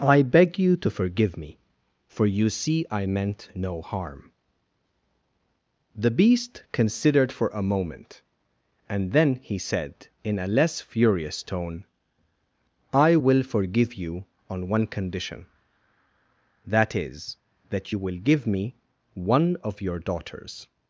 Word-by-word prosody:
I 140 0 +7
beg 170 +7 +6
you 185 -2 +4
to 175 - -1
forgive 95 0 -1
me, 80 -1 -13 0.5
for 110 - 0
you 105 +2 +2
see 160 +7 -1
I 105 -2 -3
meant 100 +1 -3
no 90 -3 -6
harm." 85 -9 -9 1.6
The 115 +2 +2
Beast 240 - +3
considered 130 +4 +3
for - - -1
a 105 - -6
moment, 95 -4 -4 0.7
and 95 -2 -3
then 145 -3 +4
he 100 -6 -5
said, - - -5 0.2
in 105 -3 -2
a 90 - -4
less 155 +10 +2
furious 105 -10 0
tone: 85 -1 -7 1.1
"I 155 +4 +7
will 130 -3 +5
forgive 120 -1 0
you 90 -1 -8 0.2
on 90 -1 -6
one 110 +2 +1
condition 95 -3 -7 1.2
that 110 +2 +2
is, 65 - -6 0.3
that - - -5
you 105 - -2
will 95 -2 -5
give 145 - +2
me 105 +3 -2 0.4
one 130 - +2
of 105 -1 -6
your 90 -3 -4
daughters." 85 -1 -8
105 Hz, 130 wpm, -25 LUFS, 95-130 Hz, 1.6 s, I